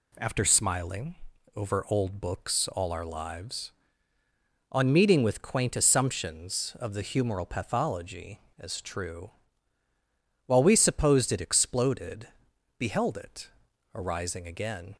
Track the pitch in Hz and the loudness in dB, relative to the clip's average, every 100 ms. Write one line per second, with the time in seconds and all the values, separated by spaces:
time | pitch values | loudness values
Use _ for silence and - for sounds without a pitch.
0 | _ - 117 - 101 - 101 90 87 92 | _ -6 -4 0 4 4 4 -2 -4 -6
1 | 156 175 - _ _ - 101 98 - 104 | -8 -10 -14 _ _ -10 -2 -2 0 0
2 | 95 98 90 98 - - - - 92 82 | 0 -4 -6 -6 -4 -2 -2 -2 -4 -4
3 | 82 78 82 82 104 - - _ _ _ | -6 -8 -8 -10 -10 -10 -12 _ _ _
4 | _ _ _ _ _ _ _ 131 131 151 | _ _ _ _ _ _ _ 0 4 6
5 | 208 165 110 - - 131 123 - - 139 | 6 6 4 0 -4 -2 -2 2 4 4
6 | - - 87 80 90 - - - 117 101 | 2 -2 -8 -10 -8 -6 -6 -8 -6 -4
7 | 101 131 120 95 87 - - 117 151 90 | -2 0 0 -2 -4 -6 -2 0 0 -4
8 | 87 92 87 107 _ - 92 - - - | -8 -12 -14 -16 _ -18 -10 -10 -8 -6
9 | 87 85 98 _ _ _ _ _ _ _ | -6 -8 -14 _ _ _ _ _ _ _
10 | _ _ _ _ - 127 151 220 - - | _ _ _ _ 4 6 8 6 4 4
11 | 147 139 - 95 85 - - 123 131 123 | 4 4 4 -4 0 0 2 0 0 0
12 | 87 110 - _ _ _ _ _ 117 190 | -8 -12 -16 _ _ _ _ _ -2 0
13 | 226 98 - - - _ _ _ _ 107 | -2 -4 -12 -16 -18 _ _ _ _ -8
14 | 90 85 90 92 87 82 107 95 82 | -4 -4 -4 -6 -10 -8 -6 -6 -10